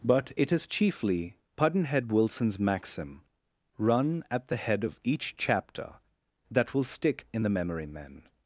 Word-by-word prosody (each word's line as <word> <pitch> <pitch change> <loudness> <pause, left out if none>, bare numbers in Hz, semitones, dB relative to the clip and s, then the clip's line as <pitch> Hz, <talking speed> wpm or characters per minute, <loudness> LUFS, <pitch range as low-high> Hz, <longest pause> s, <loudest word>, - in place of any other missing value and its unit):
But 130 +1 +3
it 140 +3 +2
is 170 0 +2
chiefly 100 - 0 0.2
Pudd'nhead 150 - +2
Wilson's 110 -1 +2
maxim, 95 -8 -2 0.5
run 130 +9 +2
at 125 +1 -3
the 125 - -2
head 105 -1 0
of 110 - -5
each - - -1
chapter, - - -1 0.6
that - - +2
will 135 0 +2
stick 145 +2 -1
in 110 -1 -1
the 105 - +1
memory 85 -5 -2
men. 75 -2 -15
115 Hz, 150 wpm, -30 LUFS, 95-140 Hz, 0.6 s, But